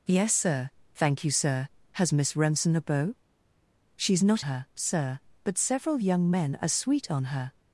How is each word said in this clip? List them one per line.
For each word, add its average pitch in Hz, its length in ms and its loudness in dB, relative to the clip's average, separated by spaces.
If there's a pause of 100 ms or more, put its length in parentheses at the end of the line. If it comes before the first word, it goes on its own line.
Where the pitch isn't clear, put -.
"Yes, 190 300 2
sir. 139 340 0 (260)
Thank 143 280 2
you, 151 80 0
sir." 135 360 0 (260)
"Has 180 180 0
Miss 147 240 0
Remsen 156 400 2
a 165 60 0
beau?" 151 320 -2 (840)
"She's 185 280 2
not 214 200 2
her, 135 380 -6
sir, 135 440 -2 (240)
but 196 120 -2
several 269 440 0
young 180 280 2
men 165 320 0
are 165 80 -2
sweet - 400 -2
on 139 160 -2
her." 131 280 -6 (200)